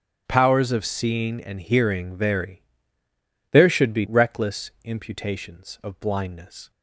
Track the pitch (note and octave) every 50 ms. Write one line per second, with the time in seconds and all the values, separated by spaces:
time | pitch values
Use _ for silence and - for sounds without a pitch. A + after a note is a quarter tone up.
0 | _ _ _ _ _ - - B2+ C3 C3 C3 C3+ C3 A#2+ B2+ A2 - - - -
1 | - A#2 A2+ A#2 A2+ A2+ A#2 A#2+ - - G2+ F#2+ E2+ F#2+ A#2 B2+ A#2+ G#2+ G2 F#2
2 | F2+ F2+ F#2 F2+ G#2+ G#2 G2+ F#2+ F2 F#2 F#2 _ _ _ _ _ _ _ _ _
3 | _ _ _ _ _ _ _ _ _ _ - C#3 F3 F3+ - - C#3+ A2+ G#2+ A2+
4 | G#2 - A2+ C3+ C#3+ - - - A2 G#2 - - - - _ _ _ A#2 A2+ G#2+
5 | - - G2+ - - G2+ G2 F#2+ - - E2+ F2 F#2 - - _ - G#2 F#2 _
6 | - G#2+ G2+ G2 F#2+ F#2 F2+ E2 E2+ - - - - _ _ _